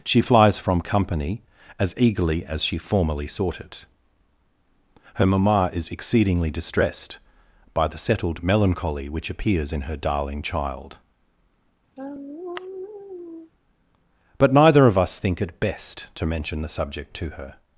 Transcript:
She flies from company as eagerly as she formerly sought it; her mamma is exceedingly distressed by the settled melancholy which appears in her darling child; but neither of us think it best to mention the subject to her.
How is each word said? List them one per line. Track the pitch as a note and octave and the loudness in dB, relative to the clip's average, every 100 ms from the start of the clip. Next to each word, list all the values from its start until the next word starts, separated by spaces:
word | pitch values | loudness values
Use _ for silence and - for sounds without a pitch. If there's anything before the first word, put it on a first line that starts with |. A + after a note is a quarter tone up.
She | - A#2+ | 2 2
flies | - A#2+ G#2+ - | 6 6 8 4
from | - F2 | 0 0
company | - G#2 F2+ E2 D2 G#2+ _ _ - - | 2 0 0 -2 -4 -6 _ _ -20 -2
as | G2 - | -2 4
eagerly | A#2+ F#2 E2 D#2+ D#2 | 2 4 0 0 -2
as | D#2+ | -4
she | - D#2+ | -2 -4
formerly | - G#2 D#2+ D2 D2 | 0 2 2 0 -6
sought | - F2+ - | -4 -4 -4
it; | - - - _ _ _ _ _ _ _ _ _ _ _ - - | -14 -18 -20 _ _ _ _ _ _ _ _ _ _ _ -16 0
her | F#2+ | 2
mamma | F#2+ G2 G#2 F2+ | 4 4 4 2
is | F2+ D#2+ | -2 -6
exceedingly | - - A#2+ G2 F2 E2 | -6 0 2 4 2 0
distressed | D2+ - - - - - - _ _ _ _ _ | -2 -2 0 0 -2 -10 -12 _ _ _ _ _
by | E2 D#2 | -2 -2
the | D#2 | -2
settled | - G#2+ F2+ E2 | -2 0 -2 -2
melancholy | E2+ G#2+ G2+ E2+ E2 D2 C#2+ | 2 4 4 2 -2 -6 -6
which | D#2 - | -8 -8
appears | - A2 F2 D2 | -4 0 0 0
in | D2+ | -4
her | C#2 D2 | -6 -4
darling | D#2 D2 C#2+ D2 | -2 -2 -4 -6
child; | - D#2+ C#2 C2 C#2 - _ _ _ _ _ _ _ _ _ - C4+ C#4+ C#4 D4+ F4+ F4+ F#4 F#4+ G4 G#4 G4 F#4 E4+ E4 E4 _ _ _ _ _ _ _ _ _ | -4 -4 -4 -8 -14 -20 _ _ _ _ _ _ _ _ _ -14 -14 -12 -14 -12 -12 -12 -12 -12 -14 -14 -16 -16 -14 -18 -20 _ _ _ _ _ _ _ _ _
but | C3+ | 4
neither | C#3 D#3+ C#3+ C3 | 6 8 8 6
of | F#2+ | 6
us | F2 - | 0 0
think | G2+ F2 | -2 -2
it | F2+ - | -4 -4
best | G#2 - - - - | -4 -4 -8 -8 -12
to | - | -6
mention | E2 D#2+ D#2 D#2 | -4 -2 -4 -6
the | D#2 | -6
subject | - D2 D2 C#2 | -6 -6 -8 -12
to | - E2 | -8 -8
her. | - C#2 - _ | -10 -16 -18 _